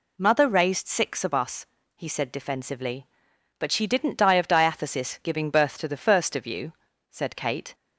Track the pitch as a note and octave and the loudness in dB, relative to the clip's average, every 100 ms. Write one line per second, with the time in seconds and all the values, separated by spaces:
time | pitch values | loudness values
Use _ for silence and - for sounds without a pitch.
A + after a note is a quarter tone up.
0 | _ - F#3+ A#3 C#4+ F#3+ F3+ F#3 - - | _ 0 2 4 4 4 2 0 -6 -4
1 | - - F3 C#3 B2+ - - _ _ _ | -4 -2 -2 -2 -2 -10 -18 _ _ _
2 | E3 - C3 C#3 - C3+ - B2+ B2+ B2+ | -8 -6 -6 -6 -6 -8 -6 -6 -6 -8
3 | - _ _ _ _ _ - - G#3+ B3+ | -14 _ _ _ _ _ -4 -2 0 0
4 | C#4+ - G3 F3+ E3+ E3 D#3+ - D3+ C#3 | -2 2 4 4 4 4 4 0 -6 -4
5 | B2+ - - D#3 D3+ D#3 D3 - D3+ C#3+ | -6 -6 -6 -4 2 2 2 -2 -8 -2
6 | - F#3+ - C3+ A#2 F2+ D3+ _ _ _ | 2 2 2 -6 -6 -8 -8 _ _ _
7 | _ - C3+ - A#2+ B2+ - - _ | _ -8 -8 -4 -4 -4 -10 -20 _